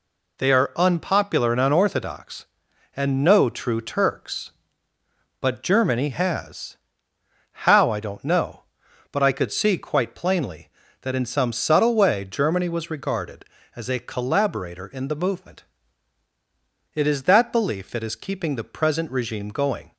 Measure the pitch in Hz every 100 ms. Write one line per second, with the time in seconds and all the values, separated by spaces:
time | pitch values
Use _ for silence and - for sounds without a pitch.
0 | _ _ _ _ 135 131 135 - 180 170
1 | - 196 196 147 120 120 135 151 202 -
2 | 87 73 - - - _ _ _ _ -
3 | 139 135 147 202 127 - - 113 113 -
4 | 185 - - - - _ _ _ _ _
5 | _ _ _ _ 131 117 - 208 190 120
6 | 143 113 185 110 - - - - _ _
7 | _ _ _ _ _ - - 202 147 107
8 | 104 101 139 175 85 - _ _ _ _
9 | _ 139 139 135 123 - 214 180 - 143
10 | 120 - 180 190 110 76 - _ _ _
11 | 131 127 123 - 123 - - 160 233 226
12 | 190 104 98 - 151 180 175 165 160 151
13 | 135 113 85 73 - _ _ - 110 127
14 | - - 123 170 214 127 90 87 98 135
15 | 135 147 180 190 - - _ _ _ _
16 | _ _ _ _ _ _ _ _ _ -
17 | 147 139 131 202 247 233 190 98 - 117
18 | 110 - - 190 160 127 - - 156 151
19 | 160 127 113 107 104 107 143 85 76